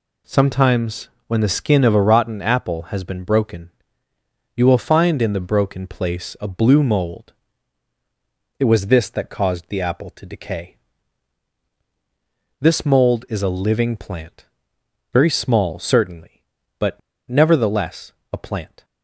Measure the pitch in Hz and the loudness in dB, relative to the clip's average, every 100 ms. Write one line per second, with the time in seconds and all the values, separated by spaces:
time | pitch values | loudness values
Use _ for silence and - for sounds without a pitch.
0 | _ _ _ - 139 135 131 120 117 - | _ _ _ 0 2 2 2 2 -2 -8
1 | - _ _ 113 104 - - 143 127 104 | -16 _ _ -2 0 -2 0 4 4 4
2 | 98 113 113 107 95 123 - 82 85 101 | 4 2 2 -6 -4 -4 -4 -8 -6 -8
3 | 92 92 90 107 107 85 82 _ _ _ | -6 -10 -2 -2 -2 -10 -16 _ _ _
4 | _ _ _ _ _ - 123 127 - 160 | _ _ _ _ _ 0 4 4 2 2
5 | 175 147 113 101 92 104 101 92 92 - | 2 0 0 -2 0 0 0 -6 -12 -6
6 | 90 90 - - 104 90 113 147 139 104 | -4 -4 -10 -10 -10 0 4 4 4 0
7 | 87 85 _ _ _ _ _ _ _ _ | -2 -8 _ _ _ _ _ _ _ _
8 | _ _ _ _ _ _ 123 113 98 123 | _ _ _ _ _ _ 2 2 4 2
9 | - - 90 - 98 87 _ 98 90 82 | 2 -8 -10 -2 -2 -2 _ -6 -6 -6
10 | 92 - 90 98 - 87 87 _ _ _ | -12 -16 -18 -16 -10 -10 -10 _ _ _
11 | _ _ _ _ _ _ _ _ _ _ | _ _ _ _ _ _ _ _ _ _
12 | _ _ _ _ _ _ 143 160 143 135 | _ _ _ _ _ _ 0 0 2 4
13 | 123 120 - 107 98 90 101 110 120 117 | 4 2 -2 -4 -2 -2 -2 0 -2 -4
14 | - 85 82 _ _ _ _ _ _ _ | -8 -10 -10 _ _ _ _ _ _ _
15 | _ 123 160 - - 113 90 82 - 123 | _ 2 2 0 0 0 0 -6 0 0
16 | 90 85 82 _ _ _ _ _ 104 - | 0 -8 -20 _ _ _ _ _ -6 -6
17 | _ _ - 127 156 156 107 107 85 - | _ _ -4 2 4 4 2 0 -4 -10
18 | - _ _ - - 95 80 _ _ _ | -20 _ _ -12 -6 -8 -8 _ _ _